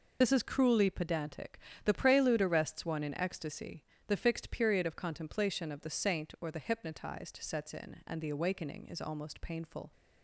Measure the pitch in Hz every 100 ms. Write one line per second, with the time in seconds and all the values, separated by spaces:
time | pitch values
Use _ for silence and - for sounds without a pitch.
0 | _ _ 254 262 - - 254 226 196 -
1 | 165 160 151 - - - - - - 202
2 | 269 277 262 233 190 165 156 - 170 151
3 | 147 - 180 - 156 - - 170 _ _
4 | - 202 240 226 - - 226 196 170 -
5 | 175 156 156 - 202 - 160 147 156 -
6 | 208 165 156 - 165 151 - 233 160 160
7 | 151 - - - - 156 151 - - -
8 | - 160 156 147 175 190 156 - - 165
9 | - 151 151 - - 165 165 - 151 _
10 | _ _